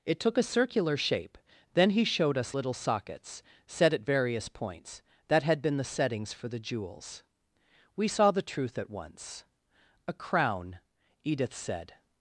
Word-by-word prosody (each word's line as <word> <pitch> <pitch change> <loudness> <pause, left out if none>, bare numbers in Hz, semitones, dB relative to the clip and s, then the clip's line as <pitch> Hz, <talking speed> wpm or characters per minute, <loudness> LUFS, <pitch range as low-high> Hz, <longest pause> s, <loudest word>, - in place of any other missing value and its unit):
It 160 0 0
took 230 +2 +1
a 245 - +6
circular 230 - +1
shape. - - -1 0.4
Then 180 +4 +7
he 225 +3 +4
showed 165 -10 +2
us 125 +1 -3
little 135 -2 -2
sockets, - - -5 0.2
set 165 -2 +4
at - - 0
various 125 -6 0
points, - - -11 0.2
that 155 +1 +5
had 155 -1 +2
been 145 -1 0
the 135 - -1
settings 115 -4 -2
for 120 - -10
the 120 0 -7
jewels. 110 -1 -9 0.7
We 205 +2 +1
saw 205 -1 +6
the 195 -1 0
truth 130 -9 -5
at - - -7
once. - - -12 0.6
"A - - -4
crown!" 90 0 -1 0.4
Edith 140 -6 -2
said. - - -8
145 Hz, 160 wpm, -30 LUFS, 120-190 Hz, 0.7 s, Then